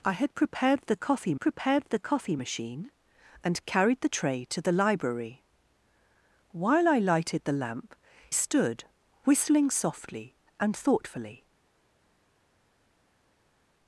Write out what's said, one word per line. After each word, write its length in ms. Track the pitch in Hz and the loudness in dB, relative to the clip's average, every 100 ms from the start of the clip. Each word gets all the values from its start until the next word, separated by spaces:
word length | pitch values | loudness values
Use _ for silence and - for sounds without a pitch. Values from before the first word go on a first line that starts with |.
I 100 | 196 | -2
had 200 | 185 285 | -2 -4
prepared 480 | - 294 - 262 277 | 0 -2 2 2 2
the 140 | - | 0
coffee 400 | 220 - 277 202 139 | -4 0 -2 0 -2
prepared 460 | 320 - 269 277 | -2 -2 0 0
the 140 | - 220 | 0 -6
coffee 380 | - 285 - 147 | -2 -4 -2 -4
machine 560 | 123 - 117 123 233 _ _ _ - - | -4 -8 -8 -8 -12 _ _ _ -20 -6
and 220 | 175 175 - | -4 -4 0
carried 360 | 190 202 254 | 2 4 2
the 80 | 302 | -2
tray 340 | - 147 131 123 | -2 -2 -4 -6
to 120 | - | -2
the 100 | 185 | 0
library. 720 | 175 202 202 131 120 117 131 _ _ _ _ _ _ _ _ _ _ _ | 2 2 2 -2 -4 -8 -12 _ _ _ _ _ _ _ _ _ _ _
While 380 | 170 196 311 339 | -4 2 4 4
I 120 | 269 | 4
lighted 440 | 190 165 165 165 | 4 2 0 -4
the 80 | - | -2
lamp, 440 | 143 120 117 - - _ - _ | -2 -2 -6 -12 -20 _ -20 _
stood, 520 | - - 294 143 113 - _ _ _ | -6 0 2 2 -2 -12 _ _ _
whistling 460 | - 285 - 302 277 | 2 2 4 4 4
softly, 680 | - 170 - - 113 113 _ _ - | 0 -2 -4 -14 -14 -14 _ _ -4
and 160 | 208 - | -2 0
thoughtfully. 720 | - 247 - 131 107 113 _ _ _ _ _ _ _ _ _ _ _ _ _ _ _ _ _ _ _ _ _ _ _ _ | 2 2 0 -12 -12 -14 _ _ _ _ _ _ _ _ _ _ _ _ _ _ _ _ _ _ _ _ _ _ _ _